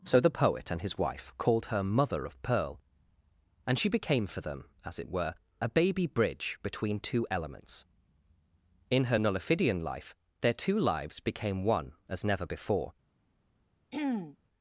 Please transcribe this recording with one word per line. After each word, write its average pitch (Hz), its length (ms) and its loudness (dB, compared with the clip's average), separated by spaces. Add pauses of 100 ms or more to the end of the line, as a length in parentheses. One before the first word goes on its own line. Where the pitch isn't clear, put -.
So - 160 4
the 123 120 4
poet 85 400 0
and 85 100 -2
his 95 160 -4
wife 69 400 -4
called 113 300 2
her 101 160 -2
Mother 98 420 0
of - 180 -10
Pearl; 80 380 -2 (880)
and 131 100 2
she 202 120 2
became 139 360 2
for - 140 -8
them, 71 260 -8 (200)
as 85 120 -6
it 73 120 -8
were, 85 240 -2 (260)
a 113 80 -2
baby 180 380 2
bridge 98 560 0
between 104 380 -2
two 117 300 0
elements. 76 540 -6 (1040)
In 127 160 4
her 120 120 2
nullifidian 107 680 2
life 69 320 -8 (260)
their 117 140 2
two 196 240 0
lives 80 400 0
became 98 460 -2
one, 87 300 0 (140)
as - 160 -4
never 98 220 0
before. 82 460 -2 (1700)